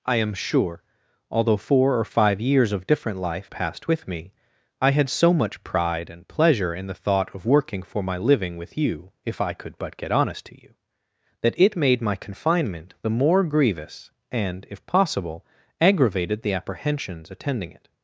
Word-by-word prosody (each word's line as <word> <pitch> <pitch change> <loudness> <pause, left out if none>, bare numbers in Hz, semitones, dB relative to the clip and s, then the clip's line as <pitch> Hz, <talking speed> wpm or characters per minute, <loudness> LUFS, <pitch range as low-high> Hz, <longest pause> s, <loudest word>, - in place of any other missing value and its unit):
I 125 - +2
am 110 -2 +1
sure, 85 -2 -1 0.5
although 115 -1 +2
four 130 +4 +3
or 115 - 0
five 105 -3 +2
years 130 -3 +3
of 95 -2 -4
different 120 -10 0
life 90 -3 -5
passed - - -6
with 165 -1 0
me, 90 +1 -8 0.5
I 135 +1 +6
had 140 -1 +2
so 170 +6 +5
much 110 - -1
pride 85 -2 -2
and 85 +2 -16
pleasure 130 - +3
in 95 +3 -7
the 95 -2 -9
thought 95 -1 0
of 95 -2 -12
working 130 -7 +2
for 100 +1 -5
my 95 -1 -3
living 95 -6 +2
with 85 - -12
you, - - -2
if - - -6
I - - -1
could - - -13
but - - -8
get - - -7
honest - - +1
to - - -20
you, - - -26 0.7
that 115 - +2
it 195 +4 +6
made 130 -7 +3
my 105 -3 0
confinement 100 - -2
the 110 - -2
more 150 - +4
grievous, 135 - -1 0.2
and, 95 -5 -3
if 100 - -13
possible, 100 - 0 0.3
aggravated 110 - +3
the 105 -3 -1
apprehensions 95 - -4
attending 100 -2 -5
it. - - -26
105 Hz, 185 wpm, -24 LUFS, 95-140 Hz, 0.7 s, I